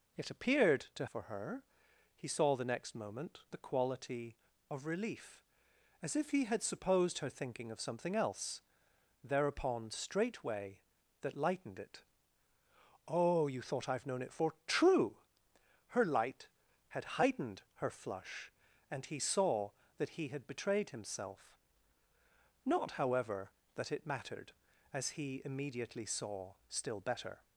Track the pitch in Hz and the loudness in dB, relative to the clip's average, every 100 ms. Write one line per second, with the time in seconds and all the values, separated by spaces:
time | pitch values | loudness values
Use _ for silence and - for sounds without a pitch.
0 | _ - - - - 285 196 131 - - | _ -10 -8 -4 2 6 8 6 2 -8
1 | 139 113 101 101 117 262 _ _ _ _ | -6 -6 -6 -6 -6 -8 _ _ _ _
2 | _ _ 151 - 147 127 123 120 - 120 | _ _ -6 4 4 6 2 0 -4 -8
3 | 104 110 170 - - - - 135 127 127 | -8 -6 -10 -12 -14 -12 -2 2 2 0
4 | - 123 117 - _ _ _ 143 151 170 | -6 -6 -6 -14 _ _ _ -6 -2 -2
5 | 220 147 - - _ _ _ _ _ _ | -2 -6 -12 -20 _ _ _ _ _ _
6 | - 294 294 285 220 226 - - 185 185 | -2 0 2 2 4 0 0 -2 4 6
7 | 180 - 139 - 131 113 117 110 - 117 | 6 2 -6 -4 -6 -6 -8 -6 -6 -4
8 | 170 208 139 95 - - _ _ _ _ | -2 0 0 0 -8 -8 _ _ _ _
9 | _ _ 117 139 147 139 131 120 110 - | _ _ 0 2 2 0 -2 -2 -4 -8
10 | - 196 240 - 131 104 101 95 _ _ | -2 0 0 -2 -4 -4 -6 -12 _ _
11 | _ _ 143 143 156 180 110 98 101 - | _ _ -8 0 0 0 -6 -12 -14 -16
12 | _ _ _ _ _ _ _ _ - _ | _ _ _ _ _ _ _ _ -20 _
13 | - 165 175 175 147 127 - 131 123 127 | -2 4 4 4 2 -2 -4 -4 -2 -4
14 | 139 127 127 - 160 - - - 349 349 | -2 -4 -4 0 0 0 0 6 8 8
15 | 107 - _ _ _ _ _ _ _ 233 | 4 0 _ _ _ _ _ _ _ 2
16 | 202 127 120 - - _ _ _ _ 139 | 4 4 2 -2 -20 _ _ _ _ -8
17 | - - 254 262 127 95 _ - 135 - | -4 4 4 4 -4 -6 _ -4 -4 -4
18 | - 92 - - - _ _ _ _ 139 | -6 -6 -6 -12 -12 _ _ _ _ -10
19 | - 147 - - 190 113 101 _ _ _ | -6 -4 0 4 4 2 0 _ _ _
20 | 147 - 147 143 - 135 - 202 202 123 | -4 -2 -6 -6 -8 -4 0 0 0 -8
21 | 101 - 98 95 - - _ _ _ _ | -8 -6 -6 -8 -20 -20 _ _ _ _
22 | _ _ _ _ _ _ 254 349 - - | _ _ _ _ _ _ 0 0 0 0
23 | 135 127 113 98 98 _ _ - - 147 | 2 2 0 -4 -6 _ _ -8 -4 -4
24 | 151 131 - 104 98 _ _ _ _ 139 | -4 -6 -6 -10 -12 _ _ _ _ -4
25 | - - 139 131 143 135 143 120 117 123 | -4 -4 -6 -6 -6 -4 -4 -4 -6 -6
26 | 107 - 107 101 95 - _ - 139 104 | -6 -4 -4 -6 -8 -14 _ -6 -4 -4
27 | 110 120 95 95 _ | -2 -4 -6 -12 _